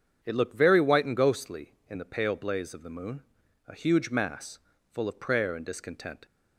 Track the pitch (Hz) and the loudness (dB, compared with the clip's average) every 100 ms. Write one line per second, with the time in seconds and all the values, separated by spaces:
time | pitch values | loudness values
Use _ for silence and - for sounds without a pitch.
0 | _ _ - 117 120 110 160 185 143 147 | _ _ -6 -2 -2 4 6 6 6 4
1 | 143 123 135 - - 82 71 _ _ 98 | 2 2 2 2 -8 -12 -12 _ _ -12
2 | 87 - 107 92 101 98 85 82 82 82 | -8 -2 -2 -2 -2 -4 -6 -12 -14 -10
3 | 110 139 _ _ _ _ - - 160 165 | -8 -10 _ _ _ _ -20 -4 2 2
4 | - 123 95 73 - - _ _ _ - | 2 -2 -2 -6 -16 -18 _ _ _ -6
5 | 107 - - 123 101 82 82 90 - 82 | -6 -6 0 0 0 -4 -8 -10 -10 -12
6 | 85 78 - _ _ | -12 -14 -20 _ _